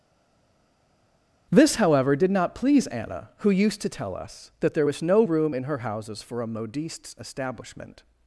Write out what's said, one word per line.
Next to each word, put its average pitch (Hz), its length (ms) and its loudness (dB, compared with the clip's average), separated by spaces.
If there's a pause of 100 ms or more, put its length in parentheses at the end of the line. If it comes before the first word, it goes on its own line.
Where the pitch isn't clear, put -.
(1500)
This, 262 260 6
however, 143 380 4
did 180 140 0
not 185 240 0
please 262 340 2
Anna, 101 420 -10 (100)
who 208 100 2
used 202 320 2
to 202 80 -4
tell 98 260 -8
us - 360 -14 (100)
that 160 140 0
there 151 100 2
was 143 180 0
no 190 220 4
room 156 320 2
in 127 120 -4
her 143 140 -4
houses 107 440 -8
for 120 180 -8
a 117 60 -4
modiste's 113 720 -8
establishment. - 880 -12 (220)